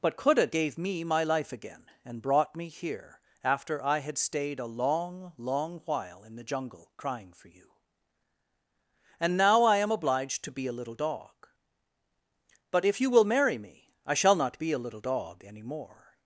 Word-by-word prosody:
But -, -, 0 dB
Khuda 300 Hz, +2 st, +5 dB
gave 160 Hz, -1 st, -1 dB
me 180 Hz, -1 st, -3 dB
my 160 Hz, -1 st, +1 dB
life 160 Hz, -3 st, -1 dB
again, 120 Hz, -, -13 dB, 0.2 s
and 120 Hz, -1 st, -11 dB
brought 140 Hz, +5 st, +2 dB
me 170 Hz, 0 st, -8 dB
here, 165 Hz, +2 st, -9 dB, 0.2 s
after 140 Hz, +3 st, -1 dB
I 145 Hz, +2 st, +2 dB
had 150 Hz, 0 st, -8 dB
stayed 145 Hz, -2 st, -1 dB
a 125 Hz, -, -5 dB
long, 165 Hz, +10 st, -3 dB
long 145 Hz, +7 st, -4 dB
while 100 Hz, -, -5 dB
in 110 Hz, +1 st, -18 dB
the 120 Hz, -, -13 dB
jungle 130 Hz, -1 st, -8 dB
crying 120 Hz, -10 st, -7 dB
for 90 Hz, -, -24 dB
you, 90 Hz, +2 st, -28 dB, 1.5 s
and 170 Hz, +2 st, +1 dB
now 205 Hz, +4 st, +7 dB
I 215 Hz, -3 st, +7 dB
am 205 Hz, +2 st, +1 dB
obliged 135 Hz, -10 st, -1 dB
to -, -, -7 dB
be 135 Hz, -, -7 dB
a 125 Hz, -, -3 dB
little 120 Hz, -1 st, -9 dB
dog; 155 Hz, +3 st, -6 dB, 1.2 s
but 180 Hz, 0 st, +3 dB
if 200 Hz, 0 st, +2 dB
you 265 Hz, +1 st, +2 dB
will 230 Hz, -3 st, +8 dB
marry 255 Hz, -, +3 dB
me, 105 Hz, -3 st, -20 dB
I 145 Hz, -, 0 dB
shall 195 Hz, +7 st, +7 dB
not -, -, -2 dB
be 160 Hz, 0 st, -3 dB
a 150 Hz, -, 0 dB
little 120 Hz, -3 st, -10 dB
dog 130 Hz, +2 st, -5 dB
any 105 Hz, +2 st, -17 dB
more." 145 Hz, +6 st, -12 dB
150 Hz, 185 wpm, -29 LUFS, 125-170 Hz, 1.5 s, will